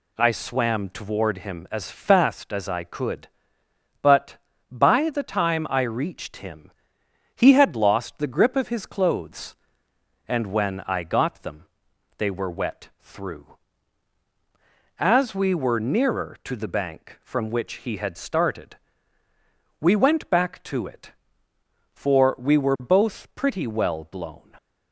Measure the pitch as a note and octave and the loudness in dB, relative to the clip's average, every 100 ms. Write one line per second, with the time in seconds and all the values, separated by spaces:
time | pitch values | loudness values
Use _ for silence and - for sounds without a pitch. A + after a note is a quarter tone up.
0 | _ - A#2+ A2+ - B2 A#2 A2 G2 - | _ 0 0 0 -6 -2 0 0 -4 -8
1 | G#2 G#2+ A2 F#2 G2+ F2 D#2+ A2 - - | -6 0 0 -2 -8 -10 -8 -10 -10 -14
2 | - F#3+ C3 - - G2+ G2 F2 E2+ - | 2 4 4 -4 -8 -6 -4 -6 -6 -6
3 | B2 D#2+ - _ _ _ _ _ _ _ | -6 -6 -12 _ _ _ _ _ _ _
4 | C#3+ C#3 - - _ _ _ B2 C#3 A#3 | 4 4 2 -20 _ _ _ 2 4 4
5 | D#4 C#4+ - G#3 E3 E3 D#3 C3 B2 A2+ | 0 -4 -4 -2 0 -2 -2 -2 -2 -4
6 | F3 - - - F#2 D#2+ - _ _ _ | -6 -8 -16 -12 -14 -14 -20 _ _ _
7 | _ _ _ _ B3+ C4+ C4+ B2 G#2 A2 | _ _ _ _ 8 8 6 4 4 4
8 | - - D3 B2 A#3+ C4+ B3 A#3 - - | -2 -6 -4 2 2 2 -4 -6 -8 0
9 | F3+ A2 D#2 - - _ _ _ _ _ | 0 0 -6 -14 -16 _ _ _ _ _
10 | _ _ - A#2+ G#2 G#2 G2+ F#2+ - F#2 | _ _ -4 -4 0 -2 -2 -4 -6 -6
11 | E2+ A#2 D#3+ _ F2 D#2 D#2+ _ _ _ | -2 -2 -2 _ -12 -12 _ _ _ _
12 | _ _ G#2 F#2 F#2+ F2 F2 - - _ | _ _ -4 -2 -6 -4 -6 -6 -20 _
13 | - - G2 D2+ - - _ _ _ _ | -20 -10 -10 -10 -16 -20 _ _ _ _
14 | _ _ _ _ _ _ _ _ _ - | _ _ _ _ _ _ _ _ _ -4
15 | D#3 B3 C4 F#3+ F#3+ F3 C3 A#2 A2+ G3 | 2 2 0 -2 0 2 0 0 0 0
16 | C4+ G#2+ D#2+ - - A#2+ G#2 G2+ F2+ D#2+ | 0 -2 -6 -10 -10 -6 -4 -4 -4 -10
17 | - - _ B2+ A2 A#2 A2 - B2 G2+ | -20 -20 _ -4 -2 -4 -6 -10 -8 -4
18 | G2+ E2+ - D#3+ E3 G#2 D2 - _ _ | -6 -8 -4 0 0 -4 -16 -20 _ _
19 | _ _ _ _ _ _ _ _ D#3+ G#3 | _ _ _ _ _ _ _ _ 2 4
20 | C4 D#4+ - F3 F3+ - - C3 F2+ - | 4 2 0 0 0 -8 -8 -6 -6 -10
21 | - _ _ _ _ _ _ _ _ _ | -20 _ _ _ _ _ _ _ _ _
22 | C#3+ C3+ C3 - C3 D3+ C3+ C3+ B2 F#3+ | 2 4 4 2 2 2 2 -2 2 2
23 | A3 - - - C#4 G3 B2 A2 F#2+ D#2+ | 2 -4 -20 -4 -4 -2 -4 0 0 -2
24 | D#2+ F#2+ E2 D#2+ _ - _ _ _ | -8 -10 -10 -10 _ -20 _ _ _